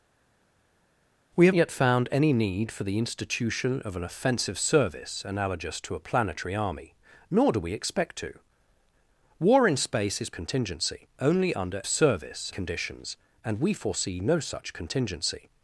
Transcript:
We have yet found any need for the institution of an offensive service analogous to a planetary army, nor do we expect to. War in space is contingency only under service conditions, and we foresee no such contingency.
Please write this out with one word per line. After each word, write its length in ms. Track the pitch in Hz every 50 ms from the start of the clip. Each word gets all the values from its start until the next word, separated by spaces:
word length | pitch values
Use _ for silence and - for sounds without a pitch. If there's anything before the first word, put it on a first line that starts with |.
| _ _ _ _ _ _ _ _ _ _ _ _ _ _ _ _ _ _ _ _ _ _ _ _ _ _ -
We 120 | - 170
have 80 | 180 196
yet 160 | 170 160 -
found 380 | - - 135 127 123 123 123 -
any 240 | - 135 151 156 135
need 380 | 113 110 101 90 98 113 107
for 100 | - -
the 160 | 104 98 98 107
institution 840 | 120 - - - 110 - - - 120 113 - - - 127 131 131 -
of 120 | 107 90
an 60 | 90
offensive 560 | 87 87 - - - 131 123 113 - - 95 -
service 640 | - - - 151 123 90 73 64 - - - - -
analogous 560 | 104 98 101 101 98 92 85 - 80 - -
to 120 | - - 92
a 60 | 76
planetary 560 | _ - - 127 113 92 - - - 87 92
army, 400 | 107 107 98 80 - - - _ _ _ - - - _ _
nor 220 | 160 214 277 262
do 80 | 120 107
we 120 | 82 85
expect 440 | 101 - - - - 196 170 _ -
to. 160 | - - 76 - - _ _ _ _ _ _ _ _ _ _ _ _ _ _ _ _ _ _ _ _
War 300 | 156 196 254 277 247 202
in 80 | 143
space 440 | 127 - - - 113 101 101 - -
is 100 | 113 -
contingency 800 | - - 85 - - 131 120 98 87 80 - - 78 - - _ _ -
only 340 | 131 143 170 185 190 180 -
under 300 | 98 92 90 92 98 -
service 640 | - - - 160 143 110 82 - 64 - - - -
conditions, 680 | - - 90 85 85 82 - - - 62 64 - - _ _ _ _ _ _
and 160 | 120 107 104
we 140 | 143 208 202
foresee 460 | - - 110 92 - - 101 90 90
no 180 | 92 120 170 170
such 340 | - - - - - -
contingency. 760 | - - 85 78 - 135 127 104 90 73 - - - - - _ _ _